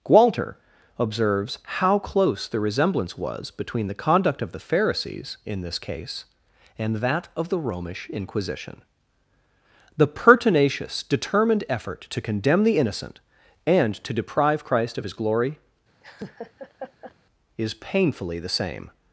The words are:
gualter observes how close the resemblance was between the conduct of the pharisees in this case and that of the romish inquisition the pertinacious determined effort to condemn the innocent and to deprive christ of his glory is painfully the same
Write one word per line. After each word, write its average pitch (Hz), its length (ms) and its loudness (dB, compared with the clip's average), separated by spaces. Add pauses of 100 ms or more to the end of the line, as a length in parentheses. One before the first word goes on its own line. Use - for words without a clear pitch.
gualter 202 500 6 (420)
observes 107 640 0
how 196 360 2
close 190 480 0
the 117 120 -4
resemblance 127 580 0
was 67 340 -6
between - 360 -4
the 98 80 -6
conduct 160 460 2
of 90 100 -4
the - 80 -10
pharisees - 880 -2
in 104 160 -4
this 87 180 -6
case - 460 -8 (520)
and 110 200 -2
that 131 380 0
of 165 140 -4
the 185 100 0
romish 90 500 -6
inquisition - 760 -6 (1120)
the 151 100 6
pertinacious 175 960 4
determined 214 680 0
effort 107 400 -6
to - 120 -4
condemn 139 420 2
the 220 140 4
innocent - 420 -2 (460)
and 147 300 4
to - 180 -10
deprive 147 500 0
christ 117 340 0
of 123 60 -8
his 98 120 -10
glory 117 440 -2 (2000)
is 110 180 -4
painfully 113 640 -2
the 85 100 -8
same 60 420 -4 (220)